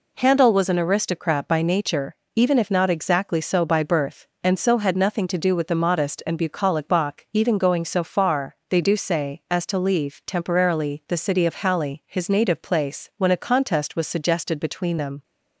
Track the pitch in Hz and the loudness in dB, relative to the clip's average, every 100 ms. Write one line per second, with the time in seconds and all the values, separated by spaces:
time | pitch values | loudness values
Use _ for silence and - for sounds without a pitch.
0 | _ - 254 269 247 196 185 175 170 202 | _ -2 2 4 4 4 2 0 2 0
1 | - 170 - 147 - 160 170 190 - 151 | 0 -4 -2 -2 0 0 2 0 0 -4
2 | 139 - _ - 247 269 208 185 185 170 | -4 -12 _ 0 4 2 2 0 2 0
3 | - 180 202 165 - 180 165 160 151 165 | 0 0 0 -4 0 0 2 0 2 0
4 | 143 - - _ 185 185 - 233 208 185 | 0 -6 -20 _ -2 0 2 2 0 2
5 | 196 - 185 175 190 180 165 165 170 175 | 0 0 -4 -2 0 0 0 0 0 0
6 | 147 - - 165 160 - 190 160 147 170 | -2 -4 -6 -4 -4 0 0 0 0 0
7 | 147 - _ 214 220 208 185 175 165 180 | 0 -8 _ 0 2 2 2 0 -2 -4
8 | 165 - 190 147 135 _ _ 180 170 208 | -2 0 0 0 -4 _ _ 0 2 0
9 | - 160 143 143 _ 175 - 190 185 185 | 0 -2 -4 -8 _ -4 -2 -2 0 0
10 | 143 - - 180 170 175 180 160 147 147 | -2 -8 -6 -6 0 2 2 0 -2 -6
11 | - 165 - 180 170 - 190 180 143 139 | -4 -4 0 2 0 0 -2 -2 -2 -6
12 | _ 185 175 196 220 160 - 165 143 - | _ -6 0 0 2 -2 -2 -2 -2 -6
13 | - _ 185 180 - 254 269 156 - - | -14 _ 0 0 0 0 2 -2 -2 -4
14 | 160 165 160 165 - 156 156 - 180 165 | -4 -2 0 -2 -2 -4 -4 -4 -4 -2
15 | 143 139 _ _ _ _ | -4 -8 _ _ _ _